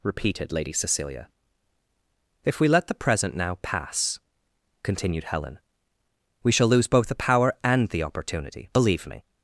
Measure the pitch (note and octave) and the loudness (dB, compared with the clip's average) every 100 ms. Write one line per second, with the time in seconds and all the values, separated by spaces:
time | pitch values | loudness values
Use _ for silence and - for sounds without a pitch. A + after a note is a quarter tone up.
0 | G2+ - G#2+ - - D#2+ D2 - - - | -4 -2 -4 -2 -4 -4 -2 -4 -2 -4
1 | C#2+ C2 - _ _ _ _ _ _ _ | -4 -10 -16 _ _ _ _ _ _ _
2 | _ _ _ _ - - D#3 E3 - - | _ _ _ _ -4 2 4 4 2 -4
3 | - G#2+ G2 C2+ F2+ F2+ - F#2 - - | 0 2 0 -2 -4 -4 -6 -6 -4 -4
4 | - - _ _ _ _ _ _ - G2 | -4 -6 _ _ _ _ _ _ -6 -2
5 | F#2+ D#2+ - D#2+ C#2 - _ _ _ _ | -2 -4 -4 -6 -6 -14 _ _ _ _
6 | _ _ _ _ A#2+ - A2+ B2 A#2 B2+ | _ _ _ _ 0 4 6 4 6 2
7 | A2 - - B2 B2+ - B2 B2+ A2 E2+ | 2 -4 2 4 2 0 0 2 0 -2
8 | D2+ D#2 - E2+ C#2 - - B2+ A2+ E2+ | -4 -6 -6 -8 -8 -14 0 2 4 2
9 | - G#1 _ _ | -4 -16 _ _